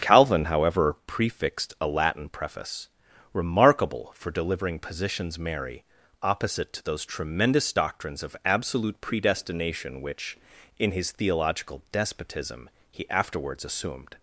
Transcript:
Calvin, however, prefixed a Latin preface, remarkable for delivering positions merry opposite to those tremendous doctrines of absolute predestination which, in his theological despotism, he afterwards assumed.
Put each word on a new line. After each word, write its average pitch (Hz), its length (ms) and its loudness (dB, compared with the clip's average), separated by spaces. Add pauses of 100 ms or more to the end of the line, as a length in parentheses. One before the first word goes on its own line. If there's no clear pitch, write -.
Calvin, 107 440 8
however, 78 520 2 (100)
prefixed - 720 -4
a 78 80 0
Latin 76 400 0
preface, - 640 -10 (440)
remarkable 90 840 4
for - 160 -8
delivering 87 480 -2
positions 85 600 -6
merry 73 440 -6 (400)
opposite 101 500 0
to - 100 -12
those 78 220 -4
tremendous 101 680 0
doctrines 76 520 -2
of 73 120 -10 (100)
absolute 107 560 0
predestination 85 1000 -2
which, - 360 -8 (420)
in 110 120 2
his 90 200 -2
theological 80 680 -2 (100)
despotism, 69 760 -6 (200)
he - 200 -10
afterwards 76 540 -4
assumed. 69 600 -8